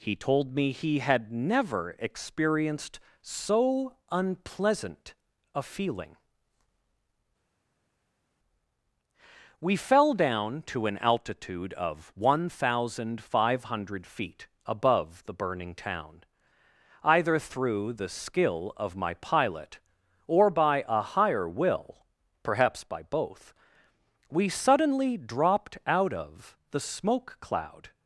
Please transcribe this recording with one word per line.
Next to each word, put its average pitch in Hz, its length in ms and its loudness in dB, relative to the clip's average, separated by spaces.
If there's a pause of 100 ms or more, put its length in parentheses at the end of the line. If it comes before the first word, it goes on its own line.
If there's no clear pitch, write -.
He 104 140 -4
told 135 400 0
me 139 160 0
he 151 260 -2
had 123 340 0
never 123 680 -2
experienced 156 1000 -2 (220)
so 254 760 0 (120)
unpleasant 185 1040 -2 (400)
a 143 80 -2
feeling. 92 560 -6 (3500)
We 185 160 0
fell 285 400 6
down 127 480 0
to 110 240 -2
an 101 100 -2
altitude 95 760 0
of 80 420 -6
one 143 340 2
thousand 120 720 -2
five 117 460 0
hundred 98 420 -8
feet - 400 -10 (180)
above 107 600 0
the 104 80 -10
burning 90 420 -6
town. 82 480 -10 (800)
Either 160 340 4
through 120 580 -2
the 98 140 -4
skill 101 680 -2
of 95 200 -6
my 87 200 -2
pilot 101 640 -2 (480)
or 185 240 4
by 151 360 2
a 110 140 2
Higher 120 480 0
Will, 110 560 -2 (380)
perhaps 113 400 2
by 80 180 -10
both, - 520 -6 (760)
we 190 180 2
suddenly 269 680 4
dropped 147 680 0
out 170 300 2
of 78 420 -10 (140)
the 143 100 -2
smoke - 600 -4
cloud. 78 500 -6 (160)